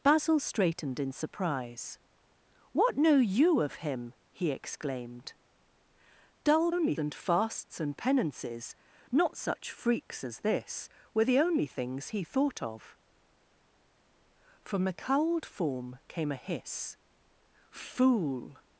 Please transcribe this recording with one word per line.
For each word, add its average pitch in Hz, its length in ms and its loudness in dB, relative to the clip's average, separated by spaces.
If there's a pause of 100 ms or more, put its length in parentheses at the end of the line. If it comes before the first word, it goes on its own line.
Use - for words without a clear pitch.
Basil 311 360 6
straightened 160 600 0
in 135 120 -2
surprise. 131 880 -6 (720)
"What 427 260 2
know 302 200 6
you 254 440 4
of 147 140 0
him?" 123 400 -6 (160)
he - 180 -2
exclaimed. 123 840 -6 (1080)
"Dull 320 280 4
only 320 300 0
and 151 160 -2
fasts - 680 -2
and 147 180 -4
penances, 151 800 -2 (340)
not 320 260 2
such - 360 -6
freaks - 520 -2
as 120 160 -8
this, - 480 -2 (260)
were 220 100 2
the 247 160 4
only 320 260 2
things 131 440 -6
he 208 120 -4
thought 269 400 -2
of." 113 340 -10 (1700)
From 185 220 -2
the 185 100 0
cowled 320 520 0
form 127 520 -4 (100)
came 156 220 -4
a 139 60 -4
hiss. - 600 -8 (760)
"Fool! 170 880 0 (220)